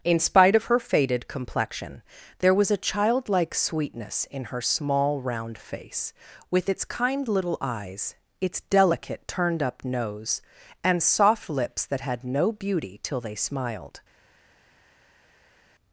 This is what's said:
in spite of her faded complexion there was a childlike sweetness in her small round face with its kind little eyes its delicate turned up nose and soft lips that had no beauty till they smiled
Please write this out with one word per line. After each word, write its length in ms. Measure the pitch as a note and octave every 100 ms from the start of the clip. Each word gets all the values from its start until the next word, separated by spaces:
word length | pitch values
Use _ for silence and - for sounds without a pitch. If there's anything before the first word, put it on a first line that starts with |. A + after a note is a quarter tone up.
in 160 | F3 E3+
spite 360 | - F#3+ F#3
of 100 | G#3+
her 140 | - A#3+
faded 480 | - E3 C3 B2 -
complexion 720 | C3+ B2+ C3 A2+ - D#2+ C3 _ - - -
there 160 | F#3
was 160 | F#3+ G3
a 120 | G3+
childlike 680 | - G3+ G#3+ B3 A#3+ F#3+ E3
sweetness 720 | - - D#3 D3+ A#2+ G#2 - -
in 140 | C3+
her 160 | A#2+ B2+
small 600 | - - C#3+ C#3 C#3+ C#3+
round 380 | B2+ A#2 A2+ A2+
face 520 | - - - - - _ - - -
with 220 | F#3 F3+
its 160 | F#3+ -
kind 420 | - B3 C4+ B3
little 300 | G3 F3 E3+
eyes 560 | C3+ A2+ G2 F#2+ - - _ _
its 220 | F3+ -
delicate 680 | _ G3 F#3+ - - B2+ -
turned 340 | - F3 E3
up 220 | C3+ -
nose 580 | B2+ B2+ A2+ G#2 A2 - - - - - F#3
and 180 | F3
soft 460 | - - G#3 A3+ -
lips 360 | C#3 A#2+ - -
that 140 | C3+
had 240 | C3 B2
no 300 | B2 C3+ F#3+
beauty 440 | G#3+ G3 F#3 G2+ F#2+
till 160 | - C3
they 160 | A#2 G#2+
smiled 640 | - C#3 B2 G#2 D2+ - _ _ _ _ _ _ _ _ _ _ _ _ _ _ _ _ _ _ _